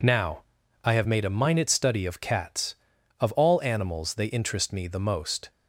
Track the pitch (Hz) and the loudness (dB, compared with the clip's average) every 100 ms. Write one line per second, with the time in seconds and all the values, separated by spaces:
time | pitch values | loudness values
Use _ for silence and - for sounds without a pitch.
0 | 123 120 87 80 _ _ _ _ 117 113 | 4 4 0 -6 _ _ _ _ 2 2
1 | 107 113 98 101 143 165 156 - 131 110 | 2 2 0 0 2 2 0 0 2 0
2 | 90 - - 107 82 - - - _ _ | -2 -6 -2 -2 -2 -8 -8 -10 _ _
3 | _ _ 113 120 160 175 139 110 92 82 | _ _ -2 4 4 4 2 0 -2 -4
4 | 80 - 110 120 107 98 - 98 87 95 | -6 -4 -2 -2 -2 -2 -2 -4 -4 -2
5 | 104 90 80 - - _ | -2 -2 -4 -8 -10 _